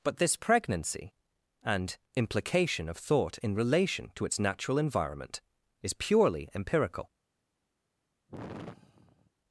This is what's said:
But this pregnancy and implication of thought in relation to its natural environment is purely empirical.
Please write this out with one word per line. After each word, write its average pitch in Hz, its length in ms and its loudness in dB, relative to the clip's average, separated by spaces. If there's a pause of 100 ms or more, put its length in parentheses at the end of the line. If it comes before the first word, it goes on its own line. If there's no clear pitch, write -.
But 143 140 0
this 170 180 4
pregnancy - 760 0 (500)
and 95 340 -2 (180)
implication 113 760 0
of 85 80 -8
thought 113 440 0
in 104 120 0
relation 120 600 0
to 104 100 -2
its - 140 -4
natural 104 380 0
environment 76 640 -2 (400)
is 101 120 -4
purely 117 600 2
empirical. 104 560 -2 (2500)